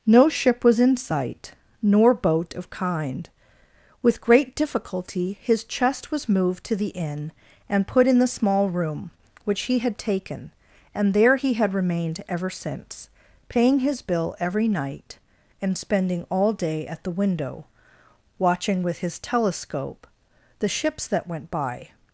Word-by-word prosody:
No 245 Hz, +6 st, +9 dB
ship 250 Hz, -5 st, +1 dB
was 235 Hz, -1 st, +6 dB
in 255 Hz, +1 st, +5 dB
sight, 255 Hz, -, -5 dB, 0.3 s
nor 215 Hz, +3 st, +6 dB
boat 165 Hz, -4 st, 0 dB
of 180 Hz, 0 st, -10 dB
kind. 165 Hz, -4 st, -4 dB, 0.7 s
With 235 Hz, -2 st, +3 dB
great 250 Hz, +2 st, +5 dB
difficulty 190 Hz, -9 st, -3 dB
his 225 Hz, -2 st, +1 dB
chest 250 Hz, +3 st, -1 dB
was 300 Hz, -4 st, -4 dB
moved 185 Hz, -3 st, +1 dB
to 225 Hz, -, -1 dB
the 210 Hz, 0 st, -2 dB
inn 155 Hz, -5 st, -6 dB, 0.4 s
and 200 Hz, -1 st, +1 dB
put 255 Hz, 0 st, +5 dB
in 260 Hz, -1 st, +6 dB
the 250 Hz, +1 st, +5 dB
small 200 Hz, -5 st, +1 dB
room 175 Hz, -2 st, -4 dB, 0.3 s
which 205 Hz, -2 st, -1 dB
he 250 Hz, 0 st, +1 dB
had 240 Hz, -3 st, -3 dB
taken, 195 Hz, -3 st, -5 dB, 0.4 s
and 205 Hz, -1 st, +2 dB
there 230 Hz, +6 st, +7 dB
he 270 Hz, -1 st, +1 dB
had 210 Hz, -4 st, +1 dB
remained 170 Hz, -1 st, -2 dB
ever 180 Hz, +1 st, -3 dB
since, -, -, -10 dB, 0.4 s
paying 250 Hz, +3 st, +4 dB
his 270 Hz, -1 st, -1 dB
bill 170 Hz, -3 st, -2 dB
every 210 Hz, +6 st, 0 dB
night 140 Hz, -9 st, -5 dB, 0.4 s
and 190 Hz, -1 st, -1 dB
spending 185 Hz, -4 st, -1 dB
all 195 Hz, +5 st, +2 dB
day 155 Hz, -5 st, -4 dB
at 165 Hz, 0 st, -11 dB
the 185 Hz, -, -4 dB
window, 175 Hz, -7 st, -3 dB, 0.7 s
watching 180 Hz, +1 st, +1 dB
with 175 Hz, -1 st, -3 dB
his 175 Hz, -3 st, -5 dB
telescope 225 Hz, -7 st, -3 dB, 0.5 s
the 210 Hz, -, 0 dB
ships 310 Hz, +6 st, -2 dB
that -, -, -2 dB
went 165 Hz, -1 st, -9 dB
by. 130 Hz, -4 st, -5 dB
200 Hz, 155 wpm, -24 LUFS, 175-240 Hz, 0.7 s, No